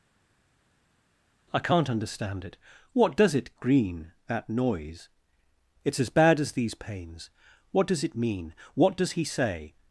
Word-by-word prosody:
I -, -, +2 dB
can't 165 Hz, -7 st, +2 dB
understand 110 Hz, -4 st, -5 dB
it. -, -, -14 dB, 0.4 s
What 230 Hz, -6 st, +4 dB
does 210 Hz, -5 st, +6 dB
it 125 Hz, -3 st, -2 dB
green, 95 Hz, -, +1 dB, 0.2 s
that 115 Hz, -2 st, -5 dB
noise? 105 Hz, -10 st, -3 dB, 0.8 s
It's -, -, -1 dB
as -, -, 0 dB
bad 160 Hz, -1 st, +7 dB
as 140 Hz, -6 st, -2 dB
these 120 Hz, -4 st, -3 dB
pains. 85 Hz, -5 st, -13 dB, 0.4 s
What 195 Hz, 0 st, +3 dB
does 185 Hz, -5 st, 0 dB
it 165 Hz, -, -3 dB
mean? 100 Hz, -9 st, -4 dB, 0.2 s
What 190 Hz, -, +4 dB
does 185 Hz, -2 st, 0 dB
he 165 Hz, -, -1 dB
say? 90 Hz, -, -3 dB
115 Hz, 145 wpm, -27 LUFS, -, 0.8 s, bad